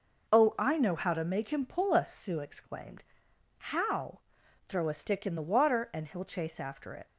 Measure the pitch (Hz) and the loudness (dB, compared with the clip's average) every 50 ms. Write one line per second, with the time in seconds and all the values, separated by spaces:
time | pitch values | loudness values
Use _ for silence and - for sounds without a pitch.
0 | _ _ _ _ _ _ - 226 226 214 - - 208 254 311 320 262 202 170 156 | _ _ _ _ _ _ 8 8 8 6 4 2 0 0 2 4 4 2 2 2
1 | - 185 170 165 165 170 185 202 220 - 302 294 262 - - - 392 403 320 202 | 0 0 0 0 0 0 0 -2 -2 -2 -2 -4 -4 -4 -2 0 2 4 4 4
2 | - - - - - - 170 151 143 - - - - _ - - - - - - | 4 2 -12 -12 -8 -6 -4 -4 -6 -8 -12 -18 -12 _ -10 -10 -10 -12 -16 -18
3 | - _ - _ _ _ _ _ _ _ _ _ - - 277 330 403 453 254 160 | -20 _ -20 _ _ _ _ _ _ _ _ _ -10 -4 -2 -2 0 0 -2 -2
4 | 131 - - - _ _ _ _ _ _ _ _ _ - - 185 165 156 151 - | -4 -8 -12 -16 _ _ _ _ _ _ _ _ _ -4 -2 0 0 0 -2 -4
5 | - - 202 190 - 202 170 165 151 160 190 247 294 302 254 226 226 - - 160 | -2 -2 -2 -2 -2 -4 -4 -4 -2 2 4 4 4 4 2 0 -2 -4 -6 -8
6 | 160 147 - - 190 - - 190 160 160 - - 143 135 139 - - 92 131 - | -8 -6 -8 -8 -8 -6 -4 -6 -6 -6 -6 -8 -8 -8 -8 -10 -14 -14 -12 -14
7 | - _ _ | -16 _ _